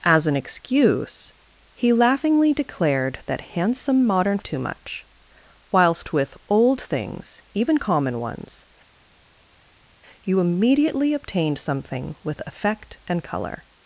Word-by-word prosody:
As 160 -2 +6
an 150 -2 +2
excuse, 255 - 0 0.4
he 240 -1 +3
laughingly 300 +6 +4
declared 140 - -1
that - - -6
handsome 255 +8 +2
modern 200 -1 +2
too - - -4
much, - - -8 0.6
whilst 175 -3 +3
with 140 -3 -1
old 240 +5 +4
things, - - -7
even 240 +10 +2
common 145 - 0
ones, 115 -1 -9 1.6
you 190 0 +1
immediately 275 - +2
obtained 165 - -2
something 135 0 -5
with 150 -1 -6
effect 210 +1 -4
and 175 -2 -2
colour. - - -7
195 Hz, 115 wpm, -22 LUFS, 155-260 Hz, 1.6 s, As